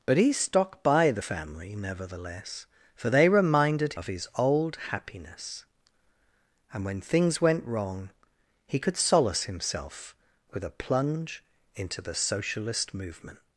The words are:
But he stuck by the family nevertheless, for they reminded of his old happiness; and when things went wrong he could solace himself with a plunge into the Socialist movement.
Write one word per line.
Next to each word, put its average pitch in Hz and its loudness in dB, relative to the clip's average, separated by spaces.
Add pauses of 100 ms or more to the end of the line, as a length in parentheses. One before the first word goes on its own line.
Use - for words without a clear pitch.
But 131 4
he 254 6
stuck - 0
by 151 6
the 101 -2
family 82 -8
nevertheless, 92 -8 (280)
for 117 -2
they 147 8
reminded 151 4
of 87 -8
his 90 -8
old 151 2 (140)
happiness; - -12 (1040)
and 101 -4
when 98 -4
things 170 2
went 165 4
wrong 95 -4 (560)
he 139 -2
could 180 -2
solace 131 2
himself - -8 (360)
with 95 -6
a 80 -6
plunge 151 -2 (320)
into 92 -8
the 85 -8
Socialist - -4
movement. 95 -12 (160)